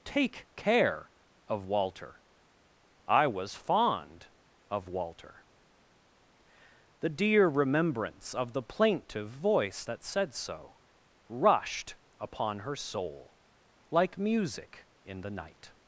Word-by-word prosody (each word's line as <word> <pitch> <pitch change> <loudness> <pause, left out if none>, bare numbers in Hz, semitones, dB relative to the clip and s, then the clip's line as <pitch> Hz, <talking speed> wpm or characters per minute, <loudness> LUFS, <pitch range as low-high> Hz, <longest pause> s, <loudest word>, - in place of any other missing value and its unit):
"Take 275 -4 -1
care - - +3 0.4
of 105 -3 -4
Walter, 95 -2 -3 0.9
I - - +7
was - - -5
fond - - +1 0.4
of 100 -2 -4
Walter!" 90 -2 -9 1.6
The 165 - 0
dear 205 +4 +6
remembrance 145 - 0
of 125 -2 -3
the 135 - -2
plaintive 135 - 0
voice 135 - +1
that 115 -1 -8
said 195 -9 -2
so, - - -8 0.5
rushed - - +2 0.2
upon 105 -2 -5
her 145 +8 -6
soul, - - -7 0.5
like 175 +4 +3
music 210 - -2 0.2
in 95 -1 -12
the 100 +2 -9
night. 85 -5 -13
125 Hz, 105 wpm, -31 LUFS, -, 1.6 s, I